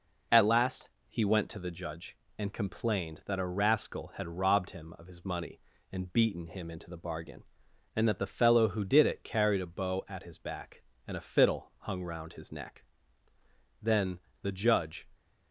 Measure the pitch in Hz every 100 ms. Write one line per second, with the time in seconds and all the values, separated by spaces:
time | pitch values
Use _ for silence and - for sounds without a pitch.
0 | _ _ _ 117 104 117 127 - - _
1 | _ - 101 107 80 101 87 87 82 80
2 | - - _ - 101 - 101 - 117 101
3 | 82 80 - 98 92 92 104 110 - 82
4 | 78 - 85 85 92 101 95 85 80 82
5 | 90 90 95 87 76 - _ _ _ 95
6 | 92 120 113 87 82 95 82 82 - 85
7 | 85 82 80 64 - _ _ _ _ -
8 | 113 101 98 - 117 117 107 98 98 139
9 | 113 82 - 113 107 98 90 85 92 92
10 | - 95 87 80 82 78 76 - _ _
11 | - 90 - - 120 76 - _ - 95
12 | 87 82 80 - - 76 58 - _ _
13 | _ _ _ _ _ _ _ _ 107 107
14 | 95 90 _ _ 101 95 110 107 80 -
15 | - - _ _ _